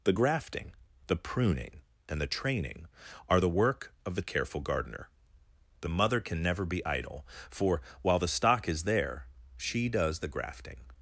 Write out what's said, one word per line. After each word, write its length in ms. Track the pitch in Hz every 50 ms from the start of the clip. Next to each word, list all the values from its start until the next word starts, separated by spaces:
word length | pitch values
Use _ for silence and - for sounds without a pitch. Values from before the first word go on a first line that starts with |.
| _
The 100 | 104
grafting, 600 | 92 101 120 139 156 156 - - - - - - - - - _ _ _ -
the 100 | - 160
pruning, 640 | - - - - 127 123 104 78 64 55 - - 73 - _ _ _ _
and 140 | - 76 76
the 60 | 73
training 580 | 69 - - - 135 135 104 76 52 50 - - - _ - - - - - -
are 140 | - 92 92
the 100 | 92 87
work 460 | 85 95 110 127 135 - - - - _ _
of 80 | 101 90
the 80 | 101
careful 380 | 92 - - - 64 - - 76
gardener. 500 | 69 73 71 65 60 58 55 - - _ _ _ _ _ - - - _ - _ _ _ _ _
The 60 | -
mother 320 | 82 82 90 104 110 123 117
can 200 | 101 - 87 82
never 260 | 82 87 87 95 95
be 200 | 85 90 90 -
idle, 400 | - 71 65 - - - 76 - - - - - -
for, 320 | - - 98 95 87 80 - - - -
while 180 | - 95 90 87
the 80 | 87
stock 400 | 85 - - - 113 123 117 -
is 160 | - 82 78 82
there, 420 | 98 110 104 71 69 62 - - - - - - - -
she 320 | - - - - 117 120 120
does 300 | 113 104 85 80 78 -
the 80 | -
grafting. 600 | 73 - - - - - - - - - - - - - -